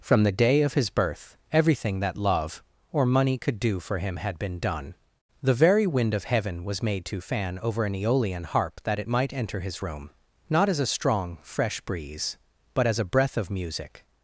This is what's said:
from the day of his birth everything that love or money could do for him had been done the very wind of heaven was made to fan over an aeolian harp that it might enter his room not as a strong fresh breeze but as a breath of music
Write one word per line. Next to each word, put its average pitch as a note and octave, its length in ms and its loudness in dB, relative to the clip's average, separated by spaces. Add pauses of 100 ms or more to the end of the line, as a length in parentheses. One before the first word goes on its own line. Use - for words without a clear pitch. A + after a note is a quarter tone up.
from A2 220 6
the G#2 80 4
day B2 320 4
of D3 100 0
his C3 160 2
birth - 480 -2 (160)
everything D3+ 460 2
that F#2+ 180 -2
love F#2 460 0 (280)
or C#3+ 140 2
money C3 320 2
could A#2+ 220 -4
do G#2 200 0
for F2+ 200 -2
him F#2 160 -2
had F2+ 240 -4
been F2+ 180 -4
done E2 380 -4 (480)
the C3 100 4
very F3+ 320 6
wind B2 300 2
of G2+ 100 -4
heaven F#2+ 400 -2
was G2+ 180 -4
made G2+ 240 -2
to F#2+ 140 -6
fan F#2 400 -4
over A2 240 -2
an G2+ 120 -2
aeolian G2 500 0
harp F#2 400 -2
that G#2 140 0
it G#2 80 -6
might B2 260 -2
enter A2 280 -4
his F#2 220 -6
room D2+ 300 -8 (380)
not E3+ 200 4
as D3+ 120 0
a B2+ 60 0
strong F#2 560 0
fresh - 380 -4
breeze D#2 560 -6 (380)
but B2 120 2
as A2 120 0
a G#2+ 60 -2
breath C3 320 2
of F#2+ 120 -2
music F2 560 -6 (180)